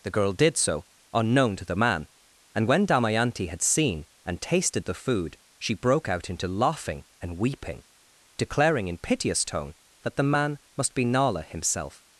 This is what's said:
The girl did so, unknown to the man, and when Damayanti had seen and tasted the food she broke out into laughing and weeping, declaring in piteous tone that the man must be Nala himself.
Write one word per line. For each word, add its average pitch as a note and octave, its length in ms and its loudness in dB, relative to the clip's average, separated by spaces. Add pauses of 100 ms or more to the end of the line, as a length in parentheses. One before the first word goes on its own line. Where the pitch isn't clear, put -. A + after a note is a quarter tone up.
The G2 80 -4
girl G2 220 2
did D3+ 240 2
so, D2+ 280 0 (280)
unknown A2+ 440 4
to F#2 80 -10
the F2 100 -2
man, G2 320 0 (460)
and A2 140 2
when E3 180 4
Damayanti A#2 640 2
had - 120 -8
seen G#2 440 0 (200)
and F2+ 160 -4
tasted E3+ 440 -2
the F2+ 80 -4
food F#2 440 -2 (220)
she - 160 -4
broke B2+ 340 0
out F2+ 200 -2
into F2+ 180 -6
laughing F#2+ 580 -2 (160)
and F2 160 -6
weeping, A2+ 460 -4 (560)
declaring C#3 500 2
in F2 100 -4
piteous - 460 -2
tone D2 300 -6 (280)
that - 140 -6
the D3 60 0
man D3 360 0 (180)
must - 180 -4
be B2+ 100 2
Nala A#2+ 380 2
himself. - 640 -6 (140)